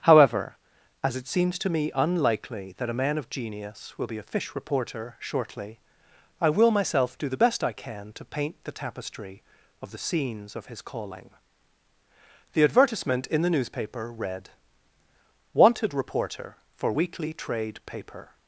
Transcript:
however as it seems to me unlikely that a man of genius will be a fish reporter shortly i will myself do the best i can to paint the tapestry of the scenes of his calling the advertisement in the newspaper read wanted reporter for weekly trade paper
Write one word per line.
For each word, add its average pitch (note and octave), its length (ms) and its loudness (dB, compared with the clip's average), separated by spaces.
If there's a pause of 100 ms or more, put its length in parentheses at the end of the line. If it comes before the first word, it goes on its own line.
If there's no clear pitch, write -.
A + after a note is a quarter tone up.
however C#3 560 8 (460)
as B2+ 120 0
it C3 120 -6
seems F3+ 320 0
to G3 100 -2
me D#3+ 260 0
unlikely B2+ 840 0
that A#2+ 100 -2
a A#2 40 -4
man C3+ 240 0
of C#3+ 120 -8
genius G#2+ 680 -8
will B2+ 100 -4
be A2+ 100 -6
a G#2 60 -8
fish - 320 -6
reporter A#2+ 640 -4
shortly A2+ 580 -6 (680)
i D#3+ 60 6
will G#3+ 220 4
myself F3+ 480 0
do C#3 100 -2
the C3 80 -2
best A3+ 260 2
i C3 80 0
can G#2+ 440 -10
to - 100 -12
paint D3+ 380 -4
the - 80 -8
tapestry A2+ 720 -10 (360)
of G2 120 -12
the A2 80 -14
scenes A#2 560 -4
of A2 120 -10
his A#2 140 -14
calling G2+ 480 -10 (1200)
the D3+ 100 6
advertisement C3+ 640 2
in D#3 160 0
the F3 60 0
newspaper A#2+ 600 -4
read G2 380 -6 (1040)
wanted F#3+ 400 6
reporter A2+ 640 -4 (160)
for A#2+ 180 -2
weekly D#3+ 420 -2
trade A2 520 -6
paper - 440 -12 (180)